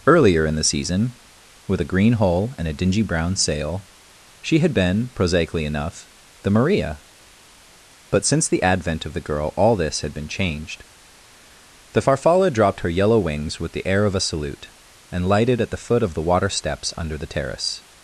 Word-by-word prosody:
Earlier 80 -3 +7
in 75 - -1
the 75 - -3
season, 90 - +1 0.5
with 95 -2 -1
a 85 - -4
green 100 +6 +4
hull 105 +2 +1
and 85 - -5
a 80 - -4
dingy 95 +8 +1
brown 85 -1 -2
sail, 80 +2 -1 0.6
she 160 - +2
had 180 +3 +2
been, 100 +7 +1
prosaically 85 -5 0
enough, 75 -1 -6 0.3
the - - -2
Maria. 80 -8 +2 1.1
But - - +2
since 155 +3 +4
the 170 - 0
advent 90 -3 0
of - - -10
the - - -6
girl 75 0 -4
all - - +5
this - - -2
had - - -7
been 75 0 -10
changed. 80 -3 -5 1.1
The - - +3
Farfalla 165 +8 +4
dropped 100 - +2
her - - -3
yellow 100 +6 +4
wings 80 -4 -4
with 80 - -7
the - - -7
air 100 +3 +2
of 100 -2 0
a - - +1
salute, 75 -6 -4 0.4
and 90 +1 -3
lighted 115 +4 +3
at 110 - -1
the 90 - -6
foot 120 +6 0
of 100 -8 -1
the 80 - -4
water 90 +4 +2
steps 100 - -3
under 80 -2 -7
the - - -9
terrace. - - -5
90 Hz, 185 wpm, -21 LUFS, 80-110 Hz, 1.1 s, Earlier